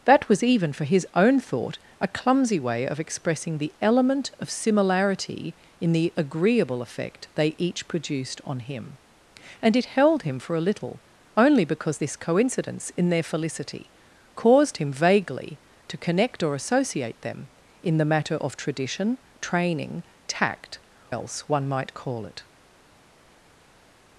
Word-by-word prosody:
That 275 +4 +7
was 215 -1 +4
even 240 - +3
for 155 - -6
his 185 +3 +2
own 230 +10 +6
thought 255 - -5 0.2
a - - 0
clumsy 255 -6 +2
way 120 -1 -2
of 150 - -5
expressing 160 0 -3
the 150 +1 -5
element 260 +4 +3
of - - -9
similarity 195 -5 0 0.2
in 170 - +1
the 165 +1 +2
agreeable 165 - +1
effect 120 - -10
they 155 0 +1
each 175 +1 -3
produced 140 -6 -5
on 135 -4 -7
him, 120 -2 -11 0.6
and 225 0 +4
it 250 -2 +3
held 295 +3 +4
him 130 -4 -5
for 165 +8 -5
a 160 - 0
little 205 +5 -3 0.4
only 240 - +7
because 155 -1 -3
this 155 -3 -4
coincidence 215 +10 -1
in 180 -1 +2
their 165 -1 +2
felicity 160 -1 -6 0.4
caused 270 +5 +6
him 150 -3 -3
vaguely 170 0 +2 0.3
to 170 - -8
connect 195 +10 0
or 150 -3 0
associate 250 - -2
them - - -10 0.3
in 165 -4 +1
the 155 - +3
matter 155 +1 +1
of 145 -4 -5
tradition, 150 - -3 0.2
training, 175 -1 -2 0.2
tact, - - -3 0.3
else - - -7
one 145 -2 0
might 135 -1 -4
call 120 -6 -8
it. - - -15
170 Hz, 145 wpm, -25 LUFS, 150-220 Hz, 0.6 s, That